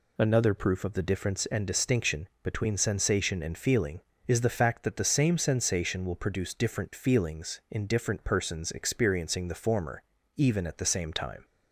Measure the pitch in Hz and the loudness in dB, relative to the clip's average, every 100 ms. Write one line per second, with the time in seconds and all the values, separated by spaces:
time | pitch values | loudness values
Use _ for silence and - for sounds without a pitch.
0 | _ - 110 113 113 98 101 92 95 98 | _ 0 4 6 4 4 2 2 -2 -2
1 | 85 95 101 98 - 113 95 - - 120 | 0 0 0 -2 -2 -2 -2 -2 0 0
2 | - 76 87 _ 92 - - 98 - 98 | 0 -4 -8 _ -6 -2 -2 0 0 0
3 | - 101 - 92 78 80 - 123 76 80 | 2 2 0 -2 -4 -2 2 2 0 -8
4 | _ _ - 120 120 - 117 - 113 - | _ _ 0 2 2 4 2 2 -6 -2
5 | 101 - 156 170 - 127 - 90 87 92 | 0 2 2 2 2 0 2 0 0 -4
6 | 92 87 101 98 87 - 117 - 87 - | -4 -4 -4 -4 -6 -2 -2 -2 -8 -4
7 | 135 123 82 80 - - _ 113 101 117 | 2 2 2 -6 -12 -12 _ -6 0 0
8 | - 104 - 95 - 80 82 - - - | 0 -4 0 0 0 -6 -6 -6 -6 2
9 | 110 92 80 92 90 82 113 110 76 - | 2 2 -2 -4 -4 -4 0 0 -2 -10
10 | _ _ _ - 135 104 85 - 95 98 | _ _ _ 2 2 2 -2 -4 -2 -2
11 | 80 - 60 50 _ _ _ | -4 -6 -8 -10 _ _ _